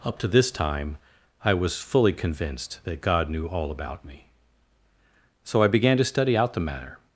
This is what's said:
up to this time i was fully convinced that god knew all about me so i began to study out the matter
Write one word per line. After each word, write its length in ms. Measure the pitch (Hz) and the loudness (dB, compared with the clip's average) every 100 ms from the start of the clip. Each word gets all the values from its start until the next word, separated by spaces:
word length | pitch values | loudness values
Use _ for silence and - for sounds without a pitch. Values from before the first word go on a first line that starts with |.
up 140 | 127 - | -6 -6
to 80 | 101 | 4
this 220 | 120 123 | 4 4
time 480 | - 76 73 73 76 _ _ _ _ | -2 -2 -2 -6 -10 _ _ _ _
i 100 | 107 | 0
was 240 | 92 90 - | 2 0 -4
fully 360 | - 135 107 | 0 4 4
convinced 680 | 85 87 78 80 65 - - | 2 -4 -4 -6 -8 -12 -12
that 160 | - 82 | -10 -4
god 280 | 98 85 78 | 0 2 0
knew 160 | 80 82 | -4 -4
all 220 | 90 76 | -6 -6
about 340 | 69 71 69 | -8 -10 -12
me 240 | - 67 _ _ _ _ _ _ _ _ _ _ _ _ | -16 -20 _ _ _ _ _ _ _ _ _ _ _ _
so 180 | - 113 | -2 2
i 60 | 104 | 4
began 300 | 110 127 131 | 4 4 2
to 80 | |
study 300 | 127 - 131 | 0 0 0
out 180 | 110 120 | 2 0
the 60 | - | -2
matter 380 | 80 67 65 - _ | -6 -8 -14 -20 _